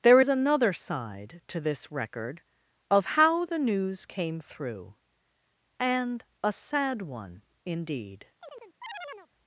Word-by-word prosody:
There 245 +2 +11
is 265 +1 +8
another 265 -6 +4
side 115 - -8
to 170 - -5
this 155 -2 -4
record 125 +2 -6 0.5
of 200 -2 +6
how 325 +3 +7
the 335 -1 -3
news 195 -7 0
came 165 -3 -5
through, 120 - -10 0.8
and 250 -1 0 0.2
a 210 - +2
sad 270 -1 -2
one, 105 - -11 0.2
indeed. 150 - -7
180 Hz, 115 wpm, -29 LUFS, -, 0.8 s, There